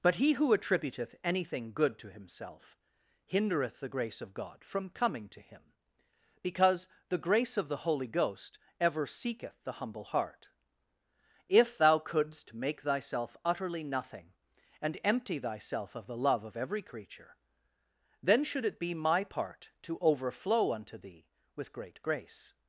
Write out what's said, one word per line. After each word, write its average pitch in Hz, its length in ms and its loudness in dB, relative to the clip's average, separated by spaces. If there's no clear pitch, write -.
"But 175 140 4
he 277 180 4
who 254 200 4
attributeth 151 680 0
anything 156 500 -2
good 135 260 2
to 104 120 -12
himself, 92 640 -12
hindereth 185 540 0
the 135 80 -6
grace 117 340 -4
of 101 120 -12
God 95 300 -10
from 190 260 -6
coming 135 380 -2
to - 120 -16
him, - 340 -20
because 185 460 4
the 180 100 0
grace 214 400 2
of 160 100 -2
the 143 160 -4
Holy 139 240 0
Ghost 117 500 -2
ever 156 260 2
seeketh - 580 -6
the 127 140 -6
humble 110 260 -8
heart. - 460 -2
If 233 280 6
thou 160 220 8
couldst 151 560 -2
make 131 280 -4
thyself 139 600 -2
utterly 170 400 -2
nothing, 117 480 -6
and 151 240 -2
empty 208 340 0
thyself 110 560 -4
of 107 120 -8
the 117 100 -8
love 120 280 2
of 107 120 -10
every 151 260 -4
creature, - 540 -14
then 226 220 4
should 269 200 -2
it 180 140 -2
be 175 160 -4
My 160 300 2
part 104 480 -8
to 165 160 -6
overflow 156 720 2
unto 110 240 -6
thee 90 320 -16
with 143 160 -8
great 95 300 -12
grace. - 520 -6